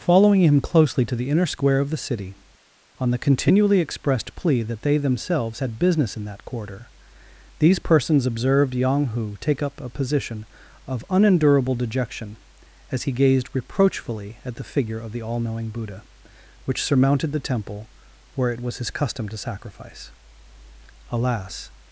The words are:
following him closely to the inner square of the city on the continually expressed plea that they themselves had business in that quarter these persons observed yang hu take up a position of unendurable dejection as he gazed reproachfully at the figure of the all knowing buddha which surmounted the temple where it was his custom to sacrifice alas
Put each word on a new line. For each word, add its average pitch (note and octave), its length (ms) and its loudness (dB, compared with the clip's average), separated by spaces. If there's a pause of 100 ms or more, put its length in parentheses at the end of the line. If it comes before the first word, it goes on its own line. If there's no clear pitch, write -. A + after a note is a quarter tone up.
following G3 360 6
him D3 200 6
closely D#3 440 2
to B2 100 -4
the B2 140 -4
inner E3 160 2
square C#3 320 0
of C#3 140 -2
the D3+ 60 -4
city G2+ 420 -6 (600)
on B2 120 0
the B2 80 -2
continually G3 600 4
expressed - 560 -2
plea C3+ 280 0
that A2 180 -6
they D3 160 2
themselves C3 640 -2
had A#2 200 -6
business D#3 380 2
in G#2+ 80 -6
that G#2 220 -12
quarter G#2+ 440 -10 (720)
these F3+ 200 4
persons D3 460 2
observed B2+ 520 0
yang C3 300 0
hu A2 340 -4
take D3 200 -2
up C#3+ 200 -6
a B2+ 100 -8
position B2+ 560 -4 (400)
of C3 240 -4
unendurable D3+ 640 4
dejection A#2 640 -4 (560)
as C3 100 -4
he C#3 100 -2
gazed C3 420 2
reproachfully A2+ 920 -2
at B2+ 100 -8
the - 80 -10
figure A2+ 380 -2
of A2 100 -10
the A2+ 120 -6
all A#2 180 -4
knowing A2+ 300 -4
buddha G#2+ 340 -8 (600)
which - 200 -4
surmounted C#3 480 2
the D3 80 -4
temple G#2+ 500 -6 (460)
where B2+ 160 0
it A#2 80 -8
was A#2+ 160 -6
his - 160 -8
custom A#2 380 -4
to G#2+ 80 -8
sacrifice - 720 -12 (1000)
alas A#2 640 -4 (200)